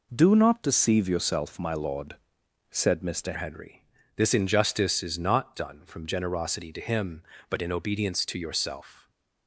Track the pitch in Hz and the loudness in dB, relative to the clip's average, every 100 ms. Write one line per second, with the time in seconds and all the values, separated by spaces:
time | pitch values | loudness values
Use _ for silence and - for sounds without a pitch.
0 | _ 120 175 220 226 233 143 - - 110 | _ 4 8 8 6 4 0 2 4 4
1 | 92 87 - 82 73 - 85 80 73 69 | 4 0 0 -2 -4 -6 -4 -2 -2 -4
2 | 73 - _ _ _ _ _ - 101 85 | -8 -16 _ _ _ _ _ -2 0 0
3 | 90 85 90 82 80 78 80 - _ _ | -2 -4 -6 -8 -8 -12 -18 -20 _ _
4 | _ - 110 113 95 104 107 - 95 - | _ -2 2 2 2 2 2 0 -2 -2
5 | 87 85 87 123 - - 71 73 80 - | -6 -4 0 0 -2 -10 -10 -10 -16 -12
6 | 82 92 90 87 82 - 82 80 - 113 | -6 -4 -2 -4 -4 -6 -8 -10 -2 -2
7 | 95 82 _ - _ 85 87 87 104 101 | -2 -8 _ -20 _ -4 -2 -4 -2 -2
8 | 101 90 - 90 80 - - 69 - - | -2 -2 -6 -6 -6 -6 -6 -8 -16 -20
9 | _ _ _ _ | _ _ _ _